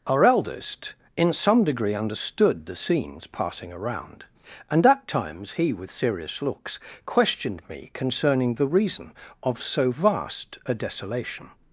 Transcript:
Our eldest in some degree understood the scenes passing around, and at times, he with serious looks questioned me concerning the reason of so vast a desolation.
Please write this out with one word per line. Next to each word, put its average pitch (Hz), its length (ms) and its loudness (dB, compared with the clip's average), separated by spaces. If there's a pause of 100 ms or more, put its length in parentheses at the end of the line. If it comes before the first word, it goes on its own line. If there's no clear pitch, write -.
Our 139 180 4
eldest - 680 0 (200)
in 170 160 4
some 214 320 4
degree 117 300 2
understood 107 720 0
the 92 100 -8
scenes 82 520 -2
passing - 440 -6
around, 87 540 -8 (440)
and 156 140 4
at 262 240 6
times, 92 460 -4
he 165 200 0
with 90 180 -8
serious 92 500 -2
looks - 380 -6 (260)
questioned - 640 0
me 69 240 -12
concerning 131 640 2
the 139 100 2
reason 180 480 0 (300)
of 123 180 -2
so 127 300 0
vast 127 760 -2
a 127 80 -2
desolation. 107 760 -6 (240)